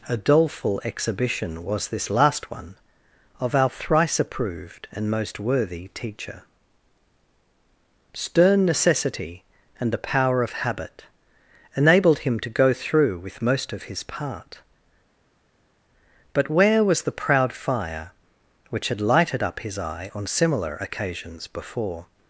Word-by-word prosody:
A 120 - -1
doleful 145 -4 +2
exhibition 115 -7 -3
was 100 +1 -3
this - - -4
last - - +3
one - - -12 0.6
of 125 -2 -3
our 130 -2 +4
thrice 155 +4 +1
approved 95 -11 -5
and 105 +1 -4
most 110 -1 -3
worthy 100 -6 -2
teacher! 110 -1 -10 1.7
Stern 190 +3 +4
necessity 95 - +1 0.3
and 120 -2 -1
the 115 - -2
power 130 -1 +1
of 120 - -3
habit - - -5 0.7
enabled 160 +2 +7
him 120 -5 -1
to 120 - -6
go 130 +3 +4
through 135 - +1
with 95 +5 -12
most 130 +3 0
of - - -8
his - - -7
part, - - -10 1.7
but 140 0 +1
where 205 +7 +5
was 175 -5 +3
the - - -2
proud 130 -4 +2
fire 85 - -5 0.6
which - - -3
had 105 - -4
lighted 135 +5 +3
up - - -3
his 105 -3 -8
eye 90 +1 -7
on 100 -1 -6
similar 115 - 0
occasions 85 -2 -7
before? 85 +1 -7
120 Hz, 130 wpm, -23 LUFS, 95-145 Hz, 1.7 s, enabled